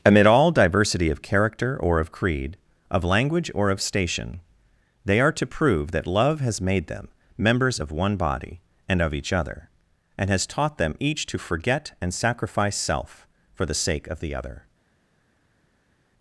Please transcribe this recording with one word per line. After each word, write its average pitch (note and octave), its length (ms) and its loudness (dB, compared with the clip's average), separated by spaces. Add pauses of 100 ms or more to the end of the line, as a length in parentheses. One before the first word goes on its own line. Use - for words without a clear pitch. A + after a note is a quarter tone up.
Amid G#2 220 8
all B2+ 240 8
diversity G2+ 640 2
of C#2+ 100 -4
character A2 580 -2
or E2+ 200 2
of D#2+ 120 -4
creed, D2+ 460 -4 (320)
of F2+ 140 -2
language C#3 500 0
or G2+ 160 0
of F#2+ 100 0
station, F2 600 -4 (680)
they G2+ 140 2
are C#3+ 140 2
to D#3 120 -4
prove E2+ 460 0
that D#2+ 160 -2
love B2 320 2
has A#2+ 200 -2
made F#2 280 0
them G#2 220 -12 (280)
members A#2+ 420 2
of D2+ 140 -6
one F#2 240 0
body, D#2+ 460 -4 (260)
and F#2 140 2
of D#2+ 120 0
each C#2+ 200 -4
other, D2 360 -4 (480)
and G2 140 -2
has F#2+ 160 0
taught D3+ 300 -4
them D#2 220 0
each C#3+ 280 -4
to - 100 -8
forget A#2+ 640 -4
and F2+ 140 -4
sacrifice G#2+ 640 -2
self - 500 -6 (260)
for F#2+ 120 -4
the D2 100 -4
sake D#2 320 -2
of E2 140 -8
the D2+ 120 -6
other. C2 360 -12 (1500)